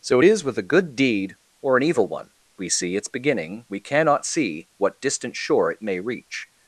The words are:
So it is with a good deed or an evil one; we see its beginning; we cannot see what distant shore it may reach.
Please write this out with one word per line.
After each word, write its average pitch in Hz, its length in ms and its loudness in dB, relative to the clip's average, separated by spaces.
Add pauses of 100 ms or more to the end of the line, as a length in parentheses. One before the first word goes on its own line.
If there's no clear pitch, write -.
So - 180 2
it 139 60 6
is 196 220 6
with 123 140 -4
a 104 40 -4
good 151 320 2
deed 107 420 0 (240)
or 131 160 2
an 127 60 4
evil 139 240 2
one; 73 240 -10 (260)
we 90 120 -8
see 90 280 -2
its - 120 -6
beginning; 120 600 -4
we 101 120 -8
cannot 151 440 2
see 90 520 -4
what - 240 -2
distant 131 360 -6
shore 95 340 2
it - 120 -10
may 95 180 -4
reach. - 480 -10 (200)